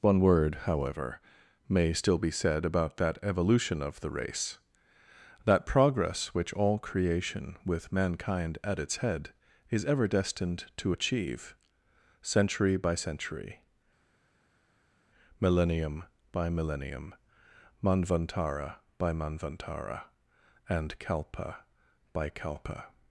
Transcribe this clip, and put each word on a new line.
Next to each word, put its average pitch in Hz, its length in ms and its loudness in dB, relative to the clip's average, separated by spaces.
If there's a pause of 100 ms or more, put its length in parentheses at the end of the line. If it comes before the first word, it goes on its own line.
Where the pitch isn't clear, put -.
One 98 180 6
word, 82 440 6
however, 69 580 -2 (480)
may 85 240 4
still 87 240 2
be 82 140 0
said 80 340 0
about 80 320 0
that 82 260 -2
evolution 95 580 2
of 71 180 -6
the 78 100 -6
race - 480 -6 (840)
that 98 220 4
progress 131 680 2
which 87 180 0
all 104 240 2
creation, 87 880 -2
with 85 260 -2
mankind 90 720 -2
at 101 140 -4
its 76 200 -6
head, 82 360 -4 (380)
is 107 140 0
ever 135 220 2
destined 92 600 -2 (100)
to 95 160 0
achieve 85 640 -4 (680)
century 101 540 2
by 87 180 0
century, - 680 -8 (1800)
millennium 82 640 2 (260)
by 85 180 -2
millennium, 73 640 -4 (680)
manvantara 85 920 0 (200)
by 87 160 0
manvantara, 78 920 -8 (640)
and 80 280 -2
kalpa - 600 -6 (560)
by 78 160 -2
kalpa. - 580 -10 (240)